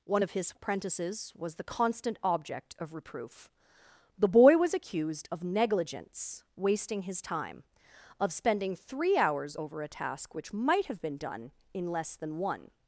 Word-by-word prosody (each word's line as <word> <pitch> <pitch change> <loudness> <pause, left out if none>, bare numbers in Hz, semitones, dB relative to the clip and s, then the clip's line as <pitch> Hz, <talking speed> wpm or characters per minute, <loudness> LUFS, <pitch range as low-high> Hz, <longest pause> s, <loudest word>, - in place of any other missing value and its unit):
One 205 +1 +3
of 195 -2 +1
his 185 -3 -3
apprentices 195 0 -4
was 165 -1 -8
the - - -9
constant 230 -1 -1
object 170 -5 -2
of 165 -2 -9
reproof. 160 - -12 0.7
The 210 - +5
boy 255 - +11
was 350 +2 +3
accused 160 - -4
of 170 0 -7
negligence, 200 -2 -1
wasting 200 +1 0
his 190 -1 -6
time, - - -6 0.6
of 200 -4 +1
spending 195 0 0
three 310 - 0
hours 145 -1 +2
over 155 -1 -7
a 150 - -6
task 135 -1 -7
which 155 +5 -9
might 320 - +3
have 190 - -7
been 155 -3 -5
done 120 -2 -9 0.2
in 180 -2 -5
less 165 -2 -4
than 155 0 -8
one. 195 +2 -4
185 Hz, 165 wpm, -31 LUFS, 160-215 Hz, 0.7 s, boy